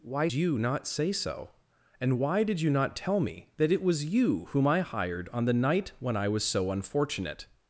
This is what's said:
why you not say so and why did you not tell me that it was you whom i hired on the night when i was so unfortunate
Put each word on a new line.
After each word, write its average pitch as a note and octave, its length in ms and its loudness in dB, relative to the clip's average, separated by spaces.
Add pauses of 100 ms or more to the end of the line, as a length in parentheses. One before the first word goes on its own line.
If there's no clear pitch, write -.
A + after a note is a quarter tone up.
why C#3+ 280 0
you D3+ 260 2
not A#2+ 300 0
say E3 240 -2
so - 380 -6 (500)
and B2+ 180 2
why D#3 240 2
did G#3 180 0
you D#3 100 2
not C#3 260 0
tell G3 240 0
me F2+ 360 -4
that D#3 140 2
it F#3+ 120 2
was E3+ 220 0
you D#3+ 420 2
whom C#3 200 2
i D#3+ 140 4
hired F2+ 480 -4
on A#2+ 160 -2
the A#2+ 100 2
night D3 460 0
when B2 160 -2
i G2+ 120 0
was G#2+ 160 0
so F#2+ 280 0
unfortunate G2 760 -4 (240)